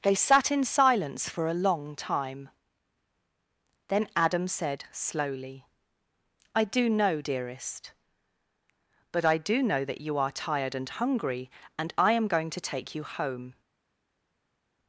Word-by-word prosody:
They 200 Hz, 0 st, +5 dB
sat 275 Hz, +7 st, +6 dB
in 285 Hz, -1 st, +3 dB
silence 240 Hz, -, +3 dB
for 165 Hz, -1 st, -3 dB
a 165 Hz, -, 0 dB
long 170 Hz, -5 st, 0 dB
time. 135 Hz, -1 st, -4 dB, 1.4 s
Then 205 Hz, +2 st, 0 dB
Adam 175 Hz, +2 st, +2 dB
said 150 Hz, -7 st, -3 dB
slowly, 135 Hz, -3 st, -5 dB, 0.9 s
"I 220 Hz, -, +5 dB
do 235 Hz, +3 st, +1 dB
know, 205 Hz, -8 st, +2 dB
dearest; 130 Hz, -3 st, -6 dB, 1.2 s
but 170 Hz, -1 st, -1 dB
I 160 Hz, 0 st, +6 dB
do 210 Hz, +11 st, 0 dB
know 160 Hz, -, +1 dB
that 135 Hz, -, -7 dB
you 150 Hz, -1 st, -4 dB
are 135 Hz, -1 st, +1 dB
tired 140 Hz, -3 st, -3 dB
and 130 Hz, 0 st, -5 dB
hungry, 165 Hz, -, -2 dB, 0.3 s
and 160 Hz, +2 st, -4 dB
I 220 Hz, -, +6 dB
am 225 Hz, -2 st, +1 dB
going 160 Hz, -2 st, 0 dB
to 180 Hz, -, -6 dB
take 135 Hz, -2 st, -6 dB
you 155 Hz, -, -5 dB
home." 125 Hz, -4 st, -6 dB
160 Hz, 135 wpm, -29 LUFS, 135-200 Hz, 1.4 s, sat